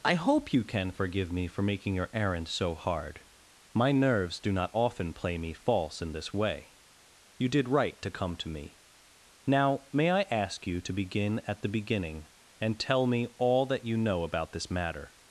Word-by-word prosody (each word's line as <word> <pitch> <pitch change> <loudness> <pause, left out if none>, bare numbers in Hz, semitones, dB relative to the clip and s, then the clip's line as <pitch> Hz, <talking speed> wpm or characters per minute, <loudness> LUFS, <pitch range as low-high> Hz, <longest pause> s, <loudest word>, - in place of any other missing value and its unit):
"I 175 - +6
hope 280 - +3
you 135 -5 +4
can 100 -4 -2
forgive 95 -1 -2
me 90 0 -2
for 85 +3 -6
making 100 -1 0
your 90 -1 -2
errand 95 -7 -1
so 85 +1 0
hard. 80 - -4 0.5
My 120 +6 +5
nerves 125 -11 +3
do 105 - -1
not 90 -2 0
often 115 -7 0
play 85 0 -3
me 80 -1 -6
false 80 - 0
in 85 -2 -5
this 80 0 -7
way. 105 +1 -2 0.6
You 130 - +2
did 140 -1 +2
right 140 -1 +2
to 100 - -4
come 90 -3 -4
to 85 -2 -5
me. 75 -1 -11 0.7
Now, 140 0 +4
may 150 +5 +4
I 190 +2 +5
ask 105 - -2
you 90 -1 -3
to 90 - -5
begin 105 +3 -1
at 105 - -4
the - - -2
beginning 95 -8 -3 0.3
and 110 0 -1
tell 130 +2 +3
me 120 -1 +2
all 125 +2 +5
that 130 -2 -1
you 115 0 -1
know 100 -6 +1
about 80 0 -3
this 85 - -5
matter 85 -3 -4
100 Hz, 195 wpm, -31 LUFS, 90-125 Hz, 0.7 s, I